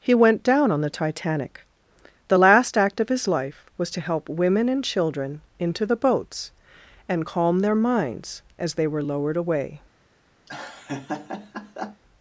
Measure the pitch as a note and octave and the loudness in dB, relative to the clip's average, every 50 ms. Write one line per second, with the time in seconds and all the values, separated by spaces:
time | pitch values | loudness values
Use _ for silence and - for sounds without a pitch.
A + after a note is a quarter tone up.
0 | - - B3 A#3 A#3 A3+ A3 - _ B3 B3+ C#4+ D4 A#3 D#3+ D3 D3+ D3 - - | 4 4 4 6 6 6 4 4 _ 2 2 4 4 2 2 0 0 -2 -2 -4
1 | D#3+ D#3 D3+ - - E3 D#3 D3 B2+ - _ - _ _ _ _ _ _ _ _ | -4 -4 -4 -4 -4 -2 -2 -2 -4 -6 _ -20 _ _ _ _ _ _ _ _
2 | _ - _ _ _ - G3 F#3 F#3+ F#3+ G3+ A#3 B3+ - - A3 G3 G3 - - | _ -20 _ _ _ 2 4 6 8 8 8 6 4 2 2 2 2 2 0 -2
3 | A3 - C4 B3 - G3+ F3 C3+ C3 C3+ - - _ _ _ - F3 - - F3+ | -2 -2 -2 -4 -2 -2 -2 -2 -2 -6 -10 -16 _ _ _ -6 -6 -6 -6 -8
4 | D#3 - E3 D#3 - - D3+ E3 F3+ F3+ F#3+ G#3 A#3 B3 C4 C#4 B3+ - - G3+ | -4 -4 -4 -4 -4 -6 -2 0 2 2 2 2 2 0 0 -2 -4 -2 -2 0
5 | E3 D#3+ - C#3+ C3+ C#3 D3 D3+ - _ _ - F3 E3+ E3+ - A3 G3+ A#3+ A3+ | 0 0 -2 -4 -6 -6 -8 -12 -16 _ _ -4 -4 -4 -2 -2 -2 -2 0 0
6 | - C4 A3+ C3+ - _ - - - - _ _ _ _ - - - - - - | 2 2 2 2 -2 _ -12 -14 -14 -14 _ _ _ _ -20 -20 -20 -20 -20 -20
7 | _ - F#3 E3 D#3+ - - F3+ E3+ E3+ F3 F#3 G3 G#3 G#3+ A3 A3 B3 B3 A3+ | _ -4 -4 -4 -4 -4 -2 0 0 2 2 2 2 2 2 2 0 0 0 0
8 | D#3+ B2 - - - - - - _ _ _ - - E3 - - D#3 D3+ D3+ D3+ | -2 -2 -6 -10 -12 -16 -18 -18 _ _ _ -8 -6 -6 -2 -2 -2 -2 -2 -2
9 | C#3+ C#3+ C#3+ C#3+ C#3+ D3+ D#3 E3+ E3+ F3 E3 C#3+ C3 C#3 D3 D3 - _ _ _ | -4 -2 -4 -2 -2 -2 -2 -2 -2 -2 -2 -2 -4 -6 -12 -18 -20 _ _ _
10 | _ _ _ _ _ _ _ _ _ _ - - - - - - - - C#3+ - | _ _ _ _ _ _ _ _ _ _ -16 -14 -14 -16 -18 -20 -12 -10 -10 -10
11 | - - D3+ - - - - - - - - - - - _ - G#3+ G#3 - _ | -8 -10 -10 -12 -10 -14 -14 -14 -14 -16 -16 -16 -16 -16 _ -12 -12 -12 -14 _
12 | _ _ _ _ | _ _ _ _